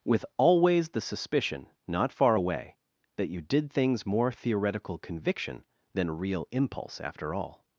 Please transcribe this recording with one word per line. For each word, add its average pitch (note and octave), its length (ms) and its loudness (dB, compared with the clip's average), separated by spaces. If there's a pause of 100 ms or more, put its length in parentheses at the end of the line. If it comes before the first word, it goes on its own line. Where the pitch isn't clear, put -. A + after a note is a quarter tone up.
With A#2 220 2 (120)
always E3+ 520 4
the A2+ 120 -2
suspicion - 640 -4 (200)
not F#2 240 0
far B2 240 4
away F2 440 -2 (400)
that F#2 120 -2
you F2 120 -6
did C#3+ 300 0
things C3 340 0
more A2+ 260 2
theoretical G2+ 680 -2
conviction D#2 680 -6 (300)
than E2 240 -2
real F#2 340 -4
impulse - 500 -4
after D2+ 320 -6
all?" F2 320 -8 (120)